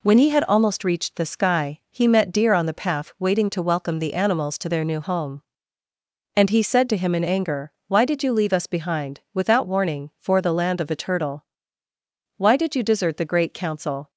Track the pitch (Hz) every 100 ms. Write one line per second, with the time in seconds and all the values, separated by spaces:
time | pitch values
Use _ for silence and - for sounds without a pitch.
0 | 202 220 294 294 - 214 220 - 185 175
1 | - - 165 - 190 170 143 151 _ -
2 | 240 226 175 208 226 185 160 - 190 147
3 | 151 - 185 196 208 - 170 170 - 160
4 | 160 - 202 165 147 - 165 165 160 156
5 | 151 175 147 139 _ _ _ _ _ _
6 | _ _ _ - 196 220 208 247 254 202
7 | 180 170 170 190 180 143 143 _ _ 196
8 | 254 294 262 220 208 185 - 170 160 160
9 | 139 139 _ 190 190 214 180 190 185 147
10 | 143 _ - 190 175 165 175 180 151 156
11 | - 180 147 143 _ _ _ _ _ _
12 | _ _ _ _ 196 277 320 269 226 214
13 | 175 160 160 175 165 - 175 151 156 139
14 | 143